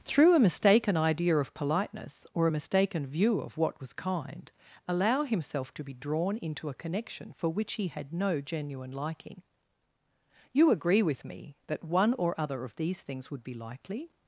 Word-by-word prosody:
"Through 320 +5 +7
a 330 - +7
mistaken 205 - +5
idea 160 +1 +3
of 140 -3 -1
politeness, 175 +9 -3
or 165 -1 +3
a 165 -1 +2
mistaken 170 +1 +1
view 195 - +2
of - - -11
what 160 -1 -1
was 130 - -8
kind, 170 -8 -6 0.4
allow 205 +11 +2
himself 155 - -3
to 150 - -8
be 140 -1 -11
drawn 155 - -2
into 155 -5 -6
a - - -6
connection 180 - -7
for 165 - -2
which 210 +6 -2
he 200 -4 -2
had 140 +1 -10
no 180 -3 0
genuine 140 -3 -6
liking. 155 +6 -8 1.1
You 310 +4 +7
agree 195 +6 +4
with 150 -8 -2
me 145 -1 -13
that 155 - -5
one 185 +8 +3
or 175 -10 -1
other 140 -5 -3
of 120 -4 -11
these 175 +3 -3
things 130 -1 -9
would 140 -5 -9
be 125 - -9
likely?" 130 - -9
165 Hz, 180 wpm, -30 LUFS, 145-195 Hz, 1.1 s, Through